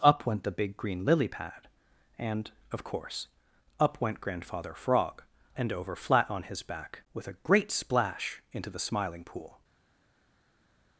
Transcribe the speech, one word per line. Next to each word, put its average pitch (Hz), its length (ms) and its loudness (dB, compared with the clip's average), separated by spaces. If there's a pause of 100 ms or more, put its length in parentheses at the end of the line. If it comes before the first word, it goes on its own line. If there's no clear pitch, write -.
Up 147 240 8
went 107 180 2
the 104 80 0
big 104 240 -2
green 95 300 -4
lily 143 220 6
pad, - 400 -10 (500)
and, 110 340 -4 (200)
of 113 120 -6
course, - 440 -6 (520)
up - 220 4
went 110 200 -2
Grandfather 85 520 -6
Frog 113 500 2 (320)
and 117 160 -2
over 90 240 -4
flat - 340 4
on 98 120 -2
his - 200 -8
back, - 420 -12 (100)
with - 120 -8
a 101 60 -8 (120)
great 202 260 4
splash - 720 -2 (100)
into 104 160 -6
the 90 100 -8
Smiling 87 460 -4
Pool! - 340 -12 (1400)